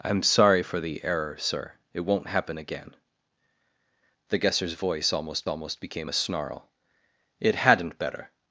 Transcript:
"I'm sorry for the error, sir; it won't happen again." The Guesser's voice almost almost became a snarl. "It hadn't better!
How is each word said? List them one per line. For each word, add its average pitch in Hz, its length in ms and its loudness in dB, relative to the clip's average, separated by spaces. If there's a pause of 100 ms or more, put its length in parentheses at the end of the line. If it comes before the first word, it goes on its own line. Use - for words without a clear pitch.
"I'm 101 200 0
sorry 98 400 6
for - 160 -4
the 80 240 -4
error, 78 360 -4
sir; - 340 -6 (200)
it - 60 -4
won't 92 260 0
happen 87 320 -2
again." 76 380 -10 (1300)
The 101 100 2
Guesser's 92 340 0
voice 82 400 -2
almost 78 340 -4
almost 78 340 -6
became 76 300 -8
a 71 60 -6
snarl. 73 540 -4 (680)
"It 107 180 2
hadn't 92 420 2
better! - 340 -6 (180)